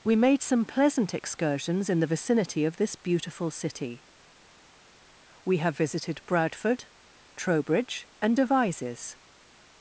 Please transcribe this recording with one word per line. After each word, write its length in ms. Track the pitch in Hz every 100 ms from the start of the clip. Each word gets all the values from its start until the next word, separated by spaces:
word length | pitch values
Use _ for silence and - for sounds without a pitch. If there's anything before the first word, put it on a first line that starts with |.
We 120 | 220
made 260 | 220 247 277
some 240 | - 247
pleasant 480 | 220 262 294 277 190
excursions 760 | 175 - - 156 139 - 180 202
in 120 | 170
the 80 | 160
vicinity 580 | 160 - 233 185 160
of 120 | 156 165
this 180 | 208
beautiful 560 | - 180 175 - - 170
city. 560 | - 160 - 131 120 - - - - - - - - - - - - - -
We 120 | - 185
have 200 | 170 147
visited 440 | 156 165 - 151
Bradford, 600 | - 175 160 - 214 247 - - - - -
Trowbridge, 720 | - - 160 143 170 247 - - -
and 160 | 214
Devizes. 880 | 240 247 269 220 - 123 120 - - - - - - - -